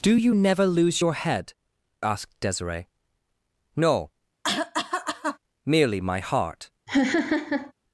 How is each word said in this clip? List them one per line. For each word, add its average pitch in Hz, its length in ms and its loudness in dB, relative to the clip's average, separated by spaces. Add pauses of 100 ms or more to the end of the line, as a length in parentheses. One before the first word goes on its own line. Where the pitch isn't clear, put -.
"Do 214 140 4
you 233 200 4
never 196 320 4
lose 170 380 2
your 170 140 2
head?" 123 400 -4 (480)
asked 104 280 -4 (120)
Desiree. 87 460 -4 (880)
"No, 139 320 0 (1600)
merely 135 340 4
my 92 220 -2
heart." 95 500 -4 (1200)